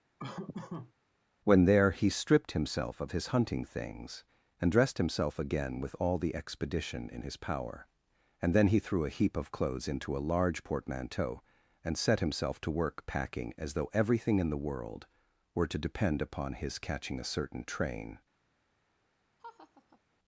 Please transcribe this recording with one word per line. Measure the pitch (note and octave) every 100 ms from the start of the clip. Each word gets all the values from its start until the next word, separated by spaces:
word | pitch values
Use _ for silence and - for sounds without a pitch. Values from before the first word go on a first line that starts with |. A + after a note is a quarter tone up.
| _ _ C3 - - F3+ - D#3+ B2 _ _ _ _ _ -
When | F#2+ F2+
there | G2+ G2
he | - G2+
stripped | - - D3+ -
himself | E2+ D2 - A#1+ -
of | C#2
his | F2 -
hunting | B2+ A2 C2+ B1+
things, | - A1+ G#1+ A#1 - _ _ _ _
and | F2
dressed | G#2 C3+ -
himself | E2+ - D2+ -
again | C#2+ D2+ C2+ B1+
with | C2+ -
all | F2 F2+
the | E2+
expedition | D#2+ - - D2 D#2+ - B1+ A1+
in | A#1+
his | C#2 -
power; | - C#2+ A#1 - - _ _ _ _ _
and | F2+ G2
then | G2+
he | G#2
threw | - F#2
a | C#2+ -
heap | G2+ D#2+
of | C#2
clothes | - D2+ B1+ D#2
into | C2+ - C#2
a |
large | D2 E2+ F2+ E2
portmanteau, | - C#2+ - C2 B1+ - C#2 A#1+ _ _ _ _
and | E2 D#2+
set | - A2
himself | E2 - C#2+ -
to | -
work | D#2 D#2+ - -
packing | D2 C2+ - A#1 -
as | D#2
though | D#2 D2
everything | G#2 G#2+ A#2 - G2+
in | E2
the | D2
world | D2 C2 A1+ G#1 - _ _ _ _ -
were | E2
to | D#2+
depend | D#2 - G2 C#2+
upon | D2 - C#2
his | - C#2+ -
catching | - C#2+ - C2
a |
certain | A#1+ - C#2+ B1
train. | A#1+ - D2 A1+ A1 G#1 _ _ _ _ _ _ _ _ _ _ _ _ A#4 - D#4 C#4+ _ _ _ _ _